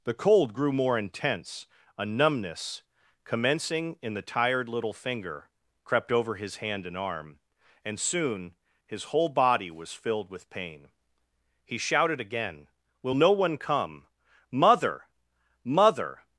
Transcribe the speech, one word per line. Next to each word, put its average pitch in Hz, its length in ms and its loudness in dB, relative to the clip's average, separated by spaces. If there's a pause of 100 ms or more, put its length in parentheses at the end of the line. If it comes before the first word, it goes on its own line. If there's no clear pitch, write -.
The 120 120 -4
cold 185 380 4
grew 143 180 0
more 131 260 2
intense, 101 680 -4 (300)
a 104 80 -4
numbness, 113 760 0 (420)
commencing 160 760 -2
in 110 140 -6
the 98 80 -6
tired 123 440 0
little 113 260 -4
finger, 95 560 -8 (340)
crept - 280 -2
over 113 240 2
his 98 200 -8
hand 101 320 -6
and 87 100 -8
arm, 80 420 -6 (460)
and 107 140 -6
soon 113 560 -2 (300)
his 104 200 -10
whole 165 240 2
body 123 400 2
was 80 240 -12
filled 107 380 -4
with 92 180 -14
pain. 80 400 -12 (760)
He 120 120 -8
shouted 156 420 0
again, 101 480 -6 (360)
'Will 131 120 0
no 160 180 6
one 180 260 2
come? 85 480 -4 (440)
Mother! 147 560 4 (580)
Mother! 131 600 4 (140)